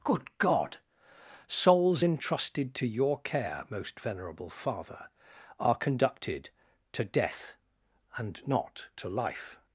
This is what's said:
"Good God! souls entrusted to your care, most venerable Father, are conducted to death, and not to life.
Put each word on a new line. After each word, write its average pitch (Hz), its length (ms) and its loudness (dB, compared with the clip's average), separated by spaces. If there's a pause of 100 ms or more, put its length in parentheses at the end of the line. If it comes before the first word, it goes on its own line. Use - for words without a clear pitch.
"Good - 340 0
God! 143 400 2 (680)
souls 180 580 6
entrusted 147 720 0
to 127 120 -2
your 135 340 2
care, 78 500 -4
most - 280 -8
venerable 90 500 -8
Father, - 640 -8 (480)
are 123 160 4
conducted 123 760 0 (420)
to 110 120 -2
death, - 520 -2 (600)
and 107 300 -8
not - 500 -2
to - 120 -10
life. 101 520 -6 (140)